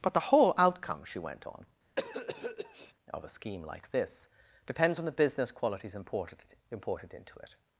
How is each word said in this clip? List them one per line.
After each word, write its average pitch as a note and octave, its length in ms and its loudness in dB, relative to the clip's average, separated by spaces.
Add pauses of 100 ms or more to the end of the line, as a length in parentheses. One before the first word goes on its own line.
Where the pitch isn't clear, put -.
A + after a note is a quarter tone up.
But - 120 2
the - 160 4
whole C4+ 260 8
outcome,'' F3+ 480 2
she - 140 -8
went D2+ 280 -10
on,' - 200 -14 (1500)
of D#2+ 100 -8
a D2+ 60 -14
scheme G2 320 -8
like D#2+ 280 -12
this - 380 -4 (380)
depends E3 320 2
on E3 80 -6
the D#3 60 -4
business C3+ 380 2
qualities G2+ 440 -4
imported G2 500 -8 (260)
imported G2 440 -6
into - 240 -18
it. - 180 -18 (240)